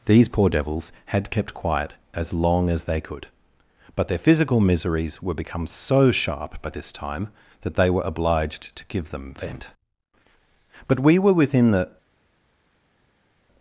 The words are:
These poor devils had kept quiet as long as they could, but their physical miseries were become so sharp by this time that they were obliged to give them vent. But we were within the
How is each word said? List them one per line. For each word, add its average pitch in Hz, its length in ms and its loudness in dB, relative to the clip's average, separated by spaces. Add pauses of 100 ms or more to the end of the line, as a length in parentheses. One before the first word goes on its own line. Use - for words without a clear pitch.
These 110 240 6
poor 98 200 2
devils 78 420 -4 (160)
had 98 220 -2
kept - 240 -4
quiet 76 420 -4 (180)
as 85 200 -6
long 87 360 2
as 82 160 -2
they 80 140 -4
could, - 280 -12 (680)
but 90 120 -2
their 90 100 -2
physical 151 420 4
miseries 82 640 0
were 90 140 -4
become 80 320 -8
so 135 440 2
sharp 76 500 -6
by 76 100 -8
this 73 200 -8
time 78 380 -8 (320)
that 87 140 -8
they 92 140 4
were 90 120 0
obliged 82 760 -2
to - 120 -16
give 85 240 -8
them 67 220 -12
vent. - 380 -14 (1160)
But 127 120 0
we 156 200 6
were 196 140 4
within 131 380 4
the 92 200 0 (1700)